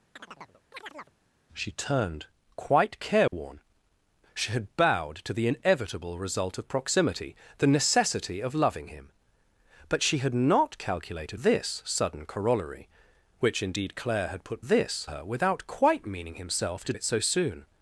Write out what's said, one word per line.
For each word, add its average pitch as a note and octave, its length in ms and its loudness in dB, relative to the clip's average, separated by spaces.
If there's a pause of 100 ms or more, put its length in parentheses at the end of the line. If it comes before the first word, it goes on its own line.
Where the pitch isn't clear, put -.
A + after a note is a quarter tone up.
(1500)
She - 200 -6
turned F#2 540 -2 (300)
quite - 440 2
careworn. E2 600 0 (720)
She - 180 -4
had A2 240 -4
bowed F2 480 4
to - 100 -4
the A2+ 120 2
inevitable G#2 720 0
result F#2+ 400 -2
of - 100 -12
proximity, C3 680 0 (220)
the D3 80 4
necessity C#3 760 4
of B2 140 -4
loving A2 340 0
him; C#2+ 220 -16 (800)
but D3+ 120 0
she - 180 2
had C3 140 0
not D#3 460 4
calculated F2 640 -6
this D3+ 500 0
sudden D2+ 400 -2
corollary, F#2 640 0 (520)
which, - 220 2
indeed, F#2+ 320 -2
Clare G#2+ 340 -2
had F2+ 140 -8
put - 220 -10
this - 480 0
her D2 180 -8
without C3 440 -2
quite D4+ 400 2
meaning F2 280 -8
himself F2 500 -4
to - 80 -2
it - 120 -6
so A2+ 160 0
soon. G2+ 460 -2 (160)